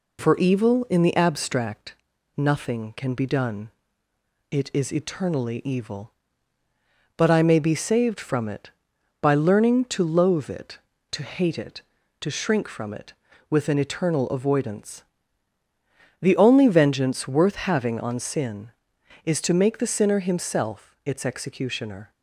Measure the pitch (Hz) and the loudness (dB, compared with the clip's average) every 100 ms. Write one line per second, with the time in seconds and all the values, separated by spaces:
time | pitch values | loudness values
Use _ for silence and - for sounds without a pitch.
0 | _ - 156 151 185 196 226 247 247 180 | _ -2 2 4 4 4 4 2 2 2
1 | 170 - 175 147 - 131 113 107 - - | 4 4 0 0 -4 -4 -4 -10 -18 -20
2 | _ _ _ - 143 147 - 117 110 - | _ _ _ -2 0 0 -2 -6 -8 -8
3 | 131 127 135 139 123 104 107 _ _ _ | -6 -4 -2 -2 -2 -6 -12 _ _ _
4 | _ _ _ _ _ 143 135 147 127 151 | _ _ _ _ _ -6 -2 -4 -2 -6
5 | - - 185 151 117 117 139 131 113 101 | -8 -6 -2 -2 -4 -6 -6 -6 -6 -12
6 | 107 _ _ _ _ _ _ _ _ _ | -14 _ _ _ _ _ _ _ _ _
7 | _ - 165 165 165 160 160 156 - 226 | _ 0 4 4 6 4 2 -2 0 0
8 | 240 202 - 127 110 101 - _ _ _ | 0 -4 -6 -6 -6 -10 -16 _ _ _
9 | _ _ 151 147 160 202 233 247 247 - | _ _ 2 2 4 4 4 2 -2 -2
10 | 165 165 185 170 123 95 - - _ _ | 0 2 4 2 -2 -12 -14 -20 _ _
11 | _ - 135 - 175 135 101 - _ _ | _ -12 -12 -4 -4 -4 -12 -16 _ _
12 | _ _ 151 - - 214 - - 107 98 | _ _ -8 -6 -2 -2 -2 -10 -10 -10
13 | - _ _ _ _ 151 151 143 139 - | -14 _ _ _ _ 0 2 0 0 -2
14 | 180 156 123 131 139 139 117 104 - - | -2 0 -2 -2 0 0 -2 -10 -14 -20
15 | _ _ _ _ _ _ _ _ _ _ | _ _ _ _ _ _ _ _ _ _
16 | _ _ 180 175 214 269 269 170 143 135 | _ _ 2 6 8 8 8 6 4 4
17 | 131 127 - 135 190 - - 156 117 113 | -2 -2 -2 2 2 0 -2 0 -2 -4
18 | 117 120 - 170 127 104 113 _ _ _ | -4 -6 -6 -4 -4 -8 -14 _ _ _
19 | _ - - 151 - 175 202 - 233 - | _ -10 -4 -4 0 2 2 0 -6 0
20 | 208 202 180 175 - 170 110 104 _ _ | 0 2 -2 -4 -4 -4 -4 -6 _ _
21 | - 131 131 - - - 131 - 113 95 | -8 -6 -6 -6 -14 -8 -8 -6 -10 -12
22 | 107 _ | -18 _